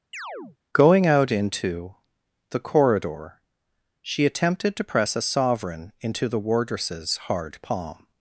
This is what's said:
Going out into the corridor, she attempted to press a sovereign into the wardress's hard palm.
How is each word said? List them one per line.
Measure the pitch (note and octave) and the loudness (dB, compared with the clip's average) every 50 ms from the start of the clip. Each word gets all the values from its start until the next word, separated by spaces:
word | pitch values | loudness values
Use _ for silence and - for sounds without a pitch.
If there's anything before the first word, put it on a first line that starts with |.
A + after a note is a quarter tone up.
| _ _ - - - A#5+ F5 A#4 D#4+ A3 D#3+ _ _ _ _ | _ _ -16 -14 -12 -12 -12 -12 -14 -14 -18 _ _ _ _
Going | - C#3 D#3+ F#3 F#3+ F#3 | 6 8 8 8 6 4
out | E3 D3 C#3+ C#3 B2+ | 4 4 4 2 2
into | A#2+ G2+ G2+ G2+ - - - F#2+ E2+ E2+ F2 F#2 - _ _ _ _ _ _ _ _ _ _ _ | 0 0 0 -2 -2 -4 -4 -4 -4 -4 -8 -12 -16 _ _ _ _ _ _ _ _ _ _ _
the | - B2 | -8 -6
corridor, | - - - D#3 C#3 B2+ A2 F#2+ - E2+ D#2 D#2 D#2 E2+ - _ _ _ _ _ _ _ _ _ _ _ _ _ | -6 2 4 4 6 6 4 2 0 -4 -8 -8 -12 -16 -18 _ _ _ _ _ _ _ _ _ _ _ _ _
she | _ - - - D3 | _ -8 0 2 2
attempted | C#3 - - E3+ E3+ F3+ - - G#3 G3+ | 2 2 2 0 0 0 0 -2 -4 -2
to | - G#3 | -4 -8
press | - - A#2+ G#2+ - - | -2 0 0 0 0 -2
a | A#2 | -4
sovereign | - - - C#3+ C3 B2 B2 A2 - F2+ E2 D#2+ E2 G2 _ _ | -4 -2 0 0 2 2 0 0 -2 -6 -6 -8 -12 -14 _ _
into | - A2+ A2 - C3 A#2 | -6 -4 -2 -2 -2 -2
the | A#2+ A2 | -2 -2
wardress's | G2+ A2 A2+ A#2 A#2+ - A2+ G2 - - E2+ E2 D#2+ - - - - | 0 0 0 0 0 -2 -6 -6 -6 -8 -8 -8 -6 -6 -6 -8 -4
hard | - G#2 F2+ E2 D2+ - - | -4 -4 -4 -4 -8 -12 -16
palm. | - - A2+ F#2+ D#2+ D#2 - - _ _ _ _ | -6 -6 -4 -4 -4 -8 -12 -14 _ _ _ _